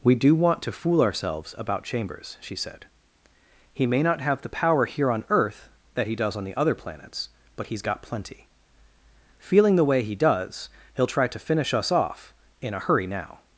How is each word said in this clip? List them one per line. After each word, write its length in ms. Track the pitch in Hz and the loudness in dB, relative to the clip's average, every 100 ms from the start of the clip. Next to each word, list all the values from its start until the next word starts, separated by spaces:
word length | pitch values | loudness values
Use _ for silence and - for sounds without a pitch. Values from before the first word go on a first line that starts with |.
"We 120 | 123 | 4
do 180 | 123 135 | 6 4
want 280 | 160 170 165 | 4 2 0
to 80 | - | -4
fool 300 | - 170 170 | -4 0 4
ourselves 520 | 110 - 92 78 - - | 2 0 -6 -6 -10 -10
about 260 | 98 98 | -6 -6
Chambers," 540 | - 120 98 - - - | -4 -6 -6 -10 -16 -18
she 140 | - | -14
said. 320 | 95 - - - _ _ _ _ _ _ _ _ | -10 -10 -12 -20 _ _ _ _ _ _ _ _
"He 120 | - | -2
may 160 | 127 123 | 0 2
not 200 | 165 165 | 2 0
have 200 | 139 135 | -2 -4
the 80 | - | -4
power 360 | - 165 156 | -2 2 4
here 260 | 117 - 135 | 2 2 0
on 140 | 110 - | 0 0
Earth 400 | 202 107 - - _ _ | 2 2 -4 -20 _ _
that 140 | - 107 | -4 -2
he 80 | |
does 200 | 110 107 | 0 -2
on 80 | 101 | -2
the 120 | 98 | -6
other 180 | 127 151 | 0 0
planets, 560 | 113 - 76 - - - _ _ | 0 -6 -12 -14 -10 -12 _ _
but 120 | - 117 | -12 -8
he's 140 | 110 | -4
got 200 | 104 101 | -4 -4
plenty. 480 | - 110 - - - _ _ _ - _ _ _ _ _ | -6 -8 -8 -16 -20 _ _ _ -20 _ _ _ _ _
Feeling 380 | - 190 208 | 2 4 6
the 100 | 185 | 4
way 160 | 143 135 | 4 2
he 140 | 107 | 0
does, 540 | 101 151 95 98 - - - - | 2 2 2 -4 -10 -16 -18 -12
he'll 120 | - 127 | -2 0
try 200 | - 123 | 2 -2
to 120 | - | -2
finish 340 | - 160 143 | -2 0 2
us 180 | 120 - | -2 2
off 420 | 175 92 - - _ _ _ | 0 0 -4 -18 _ _ _
in 120 | 123 | -8
a 60 | 98 | -6
hurry 300 | - 143 92 | 0 0 0
now." 340 | 98 82 - _ | -6 -8 -18 _